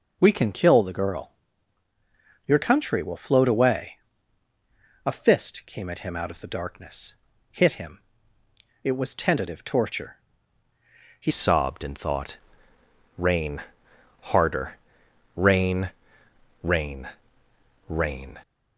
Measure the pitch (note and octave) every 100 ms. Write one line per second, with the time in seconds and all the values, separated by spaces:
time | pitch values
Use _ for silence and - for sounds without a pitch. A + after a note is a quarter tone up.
0 | _ _ G3 - A2 - F3 B2+ F#2+ F#2
1 | G2 E2+ - _ _ _ _ _ _ _
2 | _ _ _ _ - D3 - C#4 - G2
3 | E2 E2+ - C3 B2+ A2 B2+ F2+ E2+ -
4 | _ _ _ _ _ _ _ _ _ _
5 | - - - F#3+ - - - - F2+ F2
6 | F#2+ E2+ E2+ E2+ F2+ F#2 F2 - - -
7 | - _ _ _ _ - F3 - E2 -
8 | _ _ _ _ _ _ _ _ C3+ C3
9 | C3 - - D3 F2 D#2+ - C3 G#2+ -
10 | - - _ _ _ _ _ _ _ _
11 | - _ - - - D#2+ C2+ - C#2+ D2+
12 | D#2 C#2+ C#2+ - _ _ _ _ _ _
13 | _ - F2 F2 D2+ C#2+ - _ _ _
14 | _ _ - G2 E2 D2 C2 - _ _
15 | _ _ _ - F#2+ F#2+ F#2 F#2 F#2 _
16 | _ _ _ _ _ _ E2+ E2+ D2 C2+
17 | B1 - _ _ _ _ _ _ - D#2+
18 | D#2+ C2+ C2+ - _ _ _